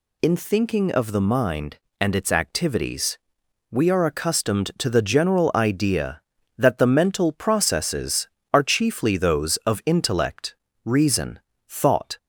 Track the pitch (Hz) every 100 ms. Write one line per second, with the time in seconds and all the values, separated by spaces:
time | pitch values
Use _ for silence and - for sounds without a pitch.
0 | _ _ 147 170 - 208 226 214 190 -
1 | 113 104 98 127 104 76 73 - _ _
2 | 101 95 - 85 82 - 170 107 65 64
3 | - - _ _ _ _ _ 120 165 185
4 | 160 - 170 160 - 101 95 - 135 117
5 | 101 131 175 190 170 - 107 92 101 87
6 | 67 71 _ _ _ - 127 - 123 135
7 | 185 185 170 - - 214 - 82 - 73
8 | 67 - - _ _ 143 143 - 226 -
9 | 117 92 87 76 80 - - 104 - 170
10 | - 90 65 - - _ _ _ 113 135
11 | 151 - 65 113 _ _ _ - 147 101
12 | - -